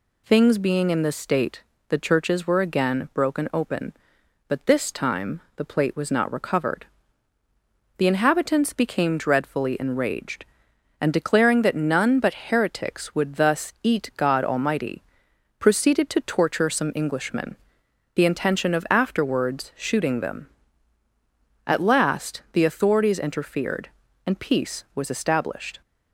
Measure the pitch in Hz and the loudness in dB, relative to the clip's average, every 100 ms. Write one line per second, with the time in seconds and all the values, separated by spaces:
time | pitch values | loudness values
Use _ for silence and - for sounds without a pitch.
0 | _ _ _ 220 233 214 190 185 180 165 | _ _ _ 6 6 4 2 2 2 2
1 | 156 - - 139 123 - _ _ _ 147 | 0 -4 -2 0 0 -6 _ _ _ -4
2 | - 160 - 180 175 180 190 147 131 131 | 2 0 2 -4 0 0 0 -2 0 -2
3 | 131 - 135 139 151 165 156 143 - - | -4 -2 -2 -2 -4 -4 -4 -6 -8 -14
4 | _ _ _ _ _ 143 - 285 - - | _ _ _ _ _ -4 2 2 0 -4
5 | 135 92 101 160 _ - 147 - 139 - | -2 -2 -6 -8 _ -12 -4 0 -2 -2
6 | 147 131 - 131 - 185 139 - - _ | -2 -2 -2 -6 -2 -2 -2 -6 -12 _
7 | _ _ _ _ _ _ _ _ _ - | _ _ _ _ _ _ _ _ _ 0
8 | 185 190 247 330 339 302 285 - 240 - | 2 4 2 2 2 0 0 0 -2 0
9 | 170 160 147 139 139 143 135 127 135 127 | 0 0 2 0 0 -4 -4 -4 -4 -2
10 | 120 73 - - - _ _ _ _ _ | -4 -4 -10 -16 -18 _ _ _ _ _
11 | 151 151 - 214 233 240 214 156 156 165 | 0 0 2 4 4 4 2 0 0 2
12 | 220 262 208 - - 233 208 - - - | 2 2 0 -4 -2 0 0 -4 -10 -10
13 | - 151 143 143 151 151 - _ 226 226 | -6 -4 -4 2 2 2 -6 _ 0 0
14 | - - 143 135 - 127 143 151 123 - | -4 -2 0 2 0 -2 -2 -2 -6 -10
15 | _ _ _ _ _ _ 214 202 285 294 | _ _ _ _ _ _ 4 6 2 2
16 | 294 330 - - 165 - 160 - 156 151 | 2 -2 -2 0 0 0 -2 -2 -4 -2
17 | 151 131 - - - - _ _ _ _ | -4 -4 -6 -8 -10 -14 _ _ _ _
18 | _ - 170 175 190 190 180 170 - 202 | _ 2 2 2 0 0 0 -2 2 2
19 | 254 - 139 131 127 135 - - - 220 | 2 -2 -2 0 -2 -4 -14 -12 -2 0
20 | 151 120 73 50 - _ _ _ _ _ | 0 -2 -4 -8 -16 _ _ _ _ _
21 | _ _ _ _ _ _ - 156 185 269 | _ _ _ _ _ _ -2 0 4 4
22 | 156 151 - - _ 175 160 - 202 214 | 2 -2 -8 -16 _ 0 0 2 2 2
23 | 214 185 151 147 147 147 127 - - _ | 2 0 -4 -6 -6 -6 -4 -6 -10 _
24 | _ _ - 190 - 131 127 - _ - | _ _ -6 -6 0 -2 -2 -10 _ -10
25 | 139 127 - 160 - - - - _ _ | -6 -4 0 0 0 -10 -14 -16 _ _
26 | _ | _